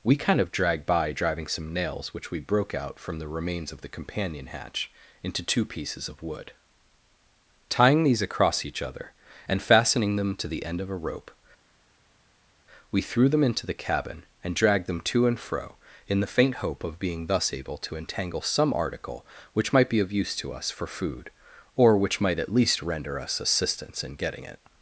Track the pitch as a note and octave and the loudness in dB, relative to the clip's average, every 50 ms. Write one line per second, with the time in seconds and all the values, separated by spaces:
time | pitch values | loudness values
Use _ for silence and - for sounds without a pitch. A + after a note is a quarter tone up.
0 | _ A2 - - - - F#3+ C3 F#2+ E2+ - - F#2 F2 E2+ D#2 D2 - F2 E2+ | _ 4 4 4 4 2 4 4 2 0 2 0 2 2 2 0 2 2 2 2
1 | D#2+ D#2 D2 - F2 E2 D#2+ D#2+ D#2 - - - D#2+ D#2+ E2 F2+ F2 D#2 - - | 2 0 -2 0 0 0 0 -2 -4 -6 -6 -6 -6 -4 -2 -2 -2 -2 -4 -6
2 | - - - E2+ - - F2+ D#2+ C#2+ - G2+ G#2 G2 - - C#2+ C#2+ C#2 - - | -8 -8 -10 -10 -8 -6 -6 -6 -2 0 0 0 0 0 -4 -6 -6 -6 -10 -10
3 | - - E2+ D#2+ D#2 D2+ D#2 D#2+ E2+ F2 F2 F2 D#2+ - D#2 D2 - D#2+ - - | -8 -8 -6 -6 -6 -6 -4 -4 -2 -2 -4 -4 -6 -8 -10 -12 -12 -12 -10 -10
4 | D#2 - - A2 G2+ F2+ D#2 C#2+ C2 - - C3 - - - - - - _ - | -10 -6 -4 -4 -4 -4 -4 -8 -10 -10 -10 -12 -12 -8 -6 -8 -8 -8 _ -20
5 | - - _ _ - G2+ - - E2+ - - B2+ G#2+ - - E2+ D2 - - D2+ | -20 -20 _ _ -8 -6 -6 -6 -4 -2 0 0 0 -2 -4 -8 -8 -8 -8 -8
6 | - - D2 - E2 D#2+ D2+ C#2 - - - _ _ _ _ _ _ _ _ _ | -10 -12 -10 -10 -8 -8 -8 -8 -10 -16 -18 _ _ _ _ _ _ _ _ _
7 | _ _ _ _ _ _ _ _ _ _ _ _ _ _ - - A#2+ B2+ D3 D#3+ | _ _ _ _ _ _ _ _ _ _ _ _ _ _ 2 4 6 6 6 6
8 | E3 C#3+ A#2+ A2 G2+ - - - G2+ F#2 - - - D2 - - - C2 - - | 4 4 4 2 0 -4 2 2 2 4 4 0 -6 -6 -6 -6 -6 -6 -8 -10
9 | - - _ _ _ - - - - - A#2 G2 - - A#2 A2 A#2 - - B2 | -14 -14 _ _ _ -20 -20 -16 -4 -2 -2 -2 6 6 6 8 8 4 2 2
10 | A2 G2+ G2+ G2+ G2+ G2 F#2 - - - - - - E2 E2+ F2 F#2+ F#2+ G2 F2+ | 2 2 2 0 0 0 -2 -4 -4 -4 -4 -4 -4 -4 -4 -4 -4 -6 -6 -4
11 | D#2+ D2 - - - - - _ _ _ - _ _ _ _ _ _ _ _ _ | -4 -6 -6 -6 -12 -14 -20 _ _ _ -20 _ _ _ _ _ _ _ _ _
12 | _ _ _ _ _ _ _ _ _ _ _ _ _ _ - - _ _ - F#2+ | _ _ _ _ _ _ _ _ _ _ _ _ _ _ -20 -20 _ _ 0 0
13 | - - - A#2 B2+ C#3 D3 D#3 D3 B2 A2+ - - - F2+ - - - D#2+ C#2+ | 0 2 2 4 4 6 6 4 4 4 2 -2 -4 -6 -6 -6 -2 -2 -2 -2
14 | - A#1 - D#2 - _ _ _ - F2+ F2 - A2+ G#2+ G2+ G2 F2 - F2 E2+ | -2 -6 -10 -12 -14 _ _ _ -6 -4 2 4 4 6 6 4 0 -2 -4 -4
15 | - - - A#2+ A#2+ A#2+ A#2+ A#2 - - - C#2 - - - _ _ - - - | -4 0 2 4 4 4 2 0 -4 -4 -4 -4 -6 -8 -16 _ _ -20 -20 -20
16 | _ - G2+ G2 G2+ - - - B2+ C3+ B2+ - - F2+ E2 - - E2+ D#2 - | _ 0 0 0 0 2 4 4 4 4 2 -2 -4 -4 -4 -4 -6 -8 -6 -4
17 | F#2+ F2+ E2+ D#2+ E2 E2 G2 F2+ - - - C2+ C#2 - D2 - - - D#2+ D#2+ | -4 -4 -2 -4 -2 0 0 0 0 -2 -4 -6 -6 -8 -8 -8 -8 -8 -8 -8
18 | D#2 - - - F#2+ F2 D#2+ D#2+ - - - - D3+ D3+ - - E2 C#2+ - - | -8 -8 -6 -6 -6 -4 -4 -4 -4 -2 0 2 2 2 2 0 -2 -4 -4 -8
19 | - - - - - - - - - - _ G#2+ A2 - - C3+ B2 - A#2+ G#2+ | -10 -10 -10 -12 -12 -18 -20 -20 -20 -4 _ -2 0 4 6 6 6 6 4 2
20 | G2 F#2 G#2 G2+ F2+ - - - - C#2 B1+ - - - - - F2 - - - | 2 2 0 -2 0 0 -4 -8 -6 -8 -8 -6 -8 -8 -6 -6 -8 -8 -4 -4
21 | F#2+ D#2+ C2+ B1+ - - _ _ - - - - - _ _ - B2 A2+ G#2+ G2+ | -4 -4 -4 -6 -12 -16 _ _ -20 -20 -20 -20 -20 _ _ 6 8 8 8 6
22 | G2 F#2+ - - G2+ F#2+ F2 D#2+ - - G2+ B2 A#2+ - - - - E2+ E2 D#2 | 4 2 2 2 2 2 2 0 -2 2 4 4 4 4 2 -2 -2 -4 -2 -2
23 | C#2 C#2+ C#2 C2+ C2 - - - - - - - - - - - - - - - | -4 -4 -6 -6 -4 -6 -6 -4 -2 0 0 2 0 0 -2 -6 -8 -10 -10 -10
24 | - C#2 C#2+ - - D#2+ - - - - - _ _ - _ _ | -8 -8 -6 -4 -4 -4 -4 -8 -12 -14 -16 _ _ -20 _ _